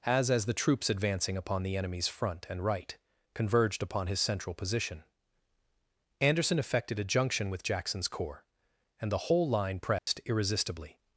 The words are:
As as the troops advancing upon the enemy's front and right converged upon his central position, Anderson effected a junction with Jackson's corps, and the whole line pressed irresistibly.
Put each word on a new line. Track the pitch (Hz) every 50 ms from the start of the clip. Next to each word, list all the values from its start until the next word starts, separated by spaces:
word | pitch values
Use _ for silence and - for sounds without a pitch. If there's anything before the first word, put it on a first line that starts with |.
| -
As | 120 123 131 131 123
as | 127 120 101
the | 113 113
troops | - - 156 143 - - -
advancing | 110 95 104 104 98 92 - - 95
upon | 95 - - 101 95
the | 92 95 95
enemy's | 95 95 92 90 90 87
front | - - - 120 101 85 87 - -
and | 95 90 92
right | 107 104 92 - - - _ _ _ _ _ _ _ _
converged | - 113 101 113 117 113 107 - - -
upon | 90 - 104 92
his | 90 101 -
central | - 104 104 95 - - 85
position, | - - 92 110 117 - - 92 78 - _ _ _ _ _ _ _ _ _ _ _ _ _ _ _ _ _ _ _ _ _ _ _
Anderson | 135 143 151 170 160 - 175
effected | 160 127 - - 120 - - 113
a | 101 104
junction | 98 - 127 131 127 - - 107 98
with | 95 92 -
Jackson's | - 104 92 - - - 98 90
corps, | - - - 90 76 71 - _ _ _ _ _ _ _ _ _ _ _ _
and | 117 107
the | 101 95 -
whole | - 170 175 170
line | 147 120 104 98 95 95 92
pressed | - - 110 90 _ - - - _
irresistibly. | - 117 110 104 95 107 98 - - 87 82 78 - - _ _ _ _